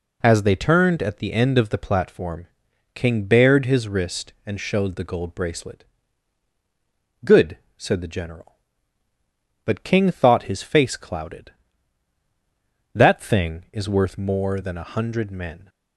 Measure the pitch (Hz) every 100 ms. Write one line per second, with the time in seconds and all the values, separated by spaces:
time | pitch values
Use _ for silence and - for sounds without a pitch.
0 | _ _ 117 110 101 95 - 170 185 170
1 | 98 - 104 92 127 127 107 101 - 95
2 | 87 - 87 165 85 _ _ _ _ -
3 | 123 117 98 117 127 139 127 131 110 98
4 | 87 - - _ - 101 - 104 98 90
5 | 87 90 85 - 87 82 - - _ _
6 | _ _ _ _ _ _ _ _ _ _
7 | _ _ 120 202 80 - _ _ - 98
8 | 85 92 85 82 - _ _ _ _ _
9 | _ _ _ _ _ _ - - - 185
10 | 190 - 127 117 - 98 - 156 131 -
11 | - 82 80 - - _ _ _ _ _
12 | _ _ _ _ _ _ _ _ _ 107
13 | 143 - - 107 82 82 - 110 101 98
14 | 95 - 98 98 98 98 92 87 82 -
15 | 117 117 104 95 87 82 - _ _